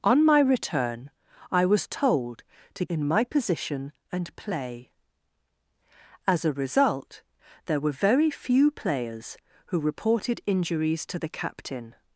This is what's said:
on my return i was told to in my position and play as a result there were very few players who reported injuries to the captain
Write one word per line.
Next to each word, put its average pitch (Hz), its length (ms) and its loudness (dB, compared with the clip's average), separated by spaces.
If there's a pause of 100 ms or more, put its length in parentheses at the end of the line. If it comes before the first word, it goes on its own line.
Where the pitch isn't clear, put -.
on 277 220 6
my 302 140 6
return 139 720 0 (400)
i 180 140 2
was 190 200 2
told 127 580 -2 (300)
to - 140 -4
in 156 180 -2
my 175 180 2
position 151 680 -4 (180)
and 180 260 -6
play 127 560 -8 (1300)
as 175 200 0
a 151 60 2
result 139 720 -2 (420)
there 151 160 0
were 147 100 0
very 254 400 2
few 277 400 2
players 120 680 -6 (300)
who 170 140 -2
reported 220 680 -2
injuries 165 600 -2
to 170 120 -8
the 165 100 -6
captain - 680 -10 (180)